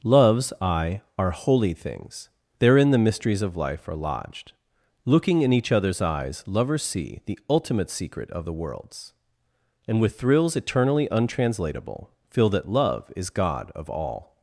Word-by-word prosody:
Love's 125 0 +6
eye 90 +1 -2 0.2
are 95 -1 +2
holy 105 - +1
things; 80 - -12 0.3
therein 135 +4 +7
the 135 - +5
mysteries 110 -2 +1
of 95 -4 -4
life 80 - -5
are - - -7
lodged; 75 -1 -8 0.5
looking 165 +4 +4
in 130 -2 +4
each 120 +2 +1
other's 100 -5 +2
eyes, 70 -5 -3
lovers 125 +10 0
see - - -5
the - - -6
ultimate - - 0
secret - - -8
of 85 -1 -8
the 85 - -7
worlds; 80 -1 -10 0.8
and 110 0 +1
with 110 - +1
thrills 155 +6 +3
eternally 140 +2 +1
untranslatable, 110 - -2 0.2
feel 110 -2 +3
that 100 - -2
Love - - 0
is 95 -1 -5
god - - -3
of - - -12
all. - - -8
110 Hz, 155 wpm, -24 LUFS, 90-130 Hz, 0.8 s, therein